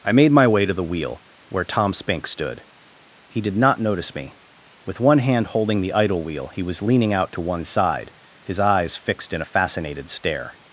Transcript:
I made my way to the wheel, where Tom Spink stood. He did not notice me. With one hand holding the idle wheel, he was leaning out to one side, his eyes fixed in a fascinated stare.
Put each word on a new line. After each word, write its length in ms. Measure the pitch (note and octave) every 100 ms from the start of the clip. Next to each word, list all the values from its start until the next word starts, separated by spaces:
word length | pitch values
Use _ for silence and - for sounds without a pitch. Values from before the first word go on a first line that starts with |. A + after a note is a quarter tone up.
I 80 | G#2
made 200 | A#2+ D3+
my 160 | C#3+ B2+
way 180 | G#2
to 80 | G2
the 100 | F#2
wheel, 380 | E2+ F2 C2 A#1+ - - -
where 140 | F#2+
Tom 300 | F2 - G2+
Spink 320 | F#2+ - E2+ -
stood. 360 | - C#2+ A#1+ - - - - - - -
He 140 | A2+
did 140 | G#2
not 240 | G2 C3 -
notice 360 | A2 F#2+ D#2+
me. 200 | D2+ C#2 - - - - -
With 140 | - F#2+
one 200 | B2+ D3+
hand 280 | B2 B2 G#2+
holding 340 | A2+ G#2+ G#2
the 120 | F#2
idle 300 | G#2 G#2+ F2+
wheel, 240 | D#2+ D2 C2+
he 160 | -
was 180 | F2+ F2
leaning 320 | G#2 B2 A2
out 180 | G2 F2+
to 80 | -
one 220 | E2+ F2
side, 480 | D#2+ - F2+ C2+ - - - -
his 160 | - F#2+
eyes 360 | G2+ G2 E2+
fixed 380 | - - G2+ -
in 80 | E2+
a 40 |
fascinated 680 | D#2+ G2 F#2 - D#2 C#2+ C#2
stare. 500 | - F2 C#2+ A#1+ - -